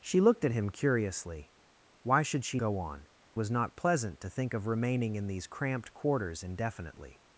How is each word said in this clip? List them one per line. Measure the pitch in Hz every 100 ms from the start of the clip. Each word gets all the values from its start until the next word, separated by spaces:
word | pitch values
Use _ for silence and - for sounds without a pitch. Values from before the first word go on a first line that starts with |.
She | - 185
looked | 208 240
at | 143
him | 117 101
curiously: | - 143 123 101 - 87 80 - _ _ _ _ _
why | 117 139
should | 151 143
she | - 127
go | 110 98
on? | 82 71 - _ _
Was | 113 107
not | 120 117 -
pleasant | 175 165 110 80
to | 95
think | - 127
of | 113 104
remaining | 113 120 127 113 104
in | 101
these | 95 -
cramped | - 139 131 -
quarters | - 147 135 95 82
indefinitely. | 92 92 113 - 82 - 69 - _